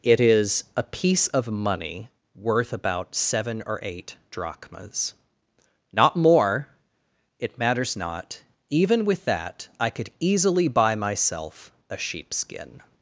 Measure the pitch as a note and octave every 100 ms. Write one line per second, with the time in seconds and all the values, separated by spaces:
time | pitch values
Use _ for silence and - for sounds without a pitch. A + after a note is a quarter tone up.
0 | A#2+ A#2 A#2 A2 G#2 - - - - -
1 | F3+ F#3 - C3+ A#2+ G#2+ G#2 F2 D#2+ F2
2 | A2+ _ _ - A2 A2 A#2 G2+ G2+ F2+
3 | F2+ - - A2+ A2+ A2+ G#2+ G#2+ G2+ F2
4 | - - _ - E2 - - E2+ G2+ -
5 | - - _ _ _ _ _ _ _ G#2+
6 | A#2 F3 D#3+ E3 G2+ A2+ C#3+ _ _ _
7 | _ _ _ _ A#2+ - A#2 B2 B2 G2+
8 | E2+ E2+ - - _ _ _ D3+ F#3 A#3
9 | G#3 F#3 - F2+ E2+ - - - A#2 -
10 | A2 _ F3 G3 F#3+ F3+ E3 A#2+ A2 A2
11 | G2+ G#2 - E2 D#2 - - _ _ -
12 | - E2+ C#2+ - - - C#2+ - - _